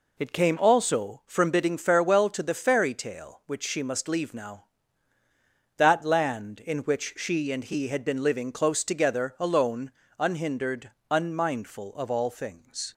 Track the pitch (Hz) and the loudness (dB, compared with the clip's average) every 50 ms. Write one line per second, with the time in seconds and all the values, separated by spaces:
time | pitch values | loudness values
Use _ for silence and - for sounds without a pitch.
0 | _ _ _ _ 151 - - - 175 170 160 165 190 214 247 247 - - 156 117 | _ _ _ _ -8 -6 0 2 2 2 2 4 6 6 6 6 4 2 0 0
1 | 104 101 113 - _ _ - - 175 165 151 175 160 170 170 156 - - 175 170 | -2 -4 -10 -16 _ _ 0 2 2 4 4 2 2 2 -2 0 2 4 4 4
2 | 175 175 196 202 208 202 202 - 165 160 160 - - 254 254 233 190 139 117 - | 6 6 4 4 4 2 -2 -4 -4 -4 -4 -2 2 2 4 4 2 0 -2 -6
3 | - 117 92 82 76 - - _ _ - 143 135 - - - 156 135 127 131 - | -10 -10 -12 -12 -14 -16 -18 _ _ -10 -8 -6 -6 -6 -4 -4 -4 -4 -4 -6
4 | - 156 160 170 151 - - 113 104 104 104 101 _ _ _ _ _ _ _ _ | -4 -2 -2 -2 -2 -6 -8 -12 -12 -12 -14 -16 _ _ _ _ _ _ _ _
5 | _ _ _ _ _ _ _ _ _ _ _ _ _ _ _ - 151 156 175 170 | _ _ _ _ _ _ _ _ _ _ _ _ _ _ _ 4 6 6 6 4
6 | 151 156 160 165 156 139 123 110 104 104 104 101 - 165 156 143 127 151 143 135 | 2 0 2 2 2 0 -2 -6 -10 -12 -16 -12 -6 -6 -4 -4 0 -2 -2 -2
7 | - - - - - - 175 160 147 139 135 131 117 - 156 147 139 123 139 139 | -2 -12 -10 -10 -4 -2 -2 -2 -2 -2 -4 -6 -6 -6 -4 -4 -4 -4 -4 -4
8 | 117 147 139 131 135 147 139 123 123 131 - - 156 156 156 - - - 180 151 | -4 -4 -4 0 0 0 0 0 -6 -8 -4 0 0 0 0 -2 -4 -4 0 2
9 | 156 139 117 123 127 131 - _ 175 175 170 156 131 120 117 120 131 135 _ _ | 2 2 2 0 -4 -4 -4 _ -2 2 2 2 2 2 0 -6 -8 -10 _ _
10 | _ _ _ - 147 180 185 151 165 156 135 123 131 131 131 123 - 117 _ _ | _ _ _ -2 -2 -2 -2 -2 -2 -4 -2 -2 -2 -4 -4 -6 -10 -20 _ _
11 | _ _ 151 160 170 170 160 160 165 165 139 117 104 - - - 101 98 - - | _ _ 0 0 0 -2 -2 -2 -2 -2 -2 -4 -8 -10 -12 -12 -12 -10 -8 -8
12 | 135 120 123 117 120 123 120 - 135 110 87 82 _ _ _ - - - - | -4 -2 -2 -2 -2 -2 -4 -6 -10 -10 -10 -14 _ _ _ -10 -10 -10 -10